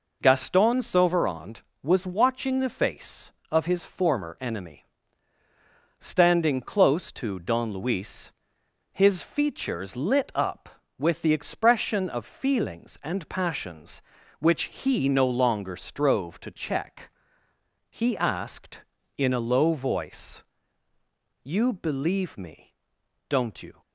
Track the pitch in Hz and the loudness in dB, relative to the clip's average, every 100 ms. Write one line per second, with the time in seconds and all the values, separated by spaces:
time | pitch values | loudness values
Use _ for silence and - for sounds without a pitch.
0 | _ _ 135 131 - 185 220 247 247 180 | _ _ 4 4 2 4 4 2 0 2
1 | 180 175 113 82 80 113 _ _ 139 185 | 4 2 0 -4 -10 -14 _ _ 0 0
2 | 185 180 254 254 269 262 262 - 113 78 | 0 2 2 2 -2 0 -2 -2 -2 -2
3 | - - - _ _ 160 160 175 - - | -14 -16 -18 _ _ 0 0 -2 -4 0
4 | 180 120 85 - 127 110 87 73 _ _ | 2 2 -2 -6 -4 -4 -6 -14 _ _
5 | _ _ _ _ _ _ _ _ _ _ | _ _ _ _ _ _ _ _ _ _
6 | - - 175 175 156 131 - 202 160 156 | -4 4 6 6 2 0 -2 4 4 4
7 | - - 110 95 90 117 113 98 117 98 | -4 -8 -6 -4 0 0 0 -4 -2 -2
8 | 101 - - _ _ _ _ _ _ - | -4 -10 -12 _ _ _ _ _ _ 2
9 | 196 185 - - 294 - - 87 98 123 | 2 2 -6 -2 -2 -2 -6 -6 -6 -4
10 | 156 277 - 139 113 - - - _ - | 0 0 0 -2 -4 -6 -20 -20 _ -2
11 | 151 160 160 151 - - 226 233 - 214 | -2 2 2 0 -2 2 4 4 0 -2
12 | 185 120 - - 269 262 117 85 - - | -2 -4 -8 -4 0 0 0 -6 -16 -12
13 | 143 185 160 - 180 - 92 80 78 - | -6 -6 -4 -2 -2 -2 -8 -12 -14 -16
14 | _ _ - _ 160 160 - - 269 247 | _ _ -20 _ 0 0 -4 -4 -2 2
15 | 135 135 131 123 123 107 95 92 - - | 2 4 2 4 2 2 -4 -8 -10 -2
16 | 143 113 87 - 110 - - 156 - - | 2 2 -2 -10 -14 -12 -4 -4 -4 -16
17 | - _ _ _ _ _ _ _ _ - | -20 _ _ _ _ _ _ _ _ -4
18 | 240 220 165 90 110 - - - _ _ | -2 0 -2 -2 -6 -10 -14 -20 _ _
19 | _ - 131 127 117 127 160 151 131 95 | _ -2 0 2 2 2 2 2 -2 -2
20 | 80 - - - _ _ _ _ _ _ | -4 -10 -12 -12 _ _ _ _ _ _
21 | _ _ _ _ 139 180 247 190 165 139 | _ _ _ _ -6 0 0 0 -4 0
22 | 147 196 185 - 90 - _ _ _ _ | 0 0 -4 -8 -12 -12 _ _ _ _
23 | _ _ _ 139 120 - 82 - _ | _ _ _ 0 0 -6 -16 -18 _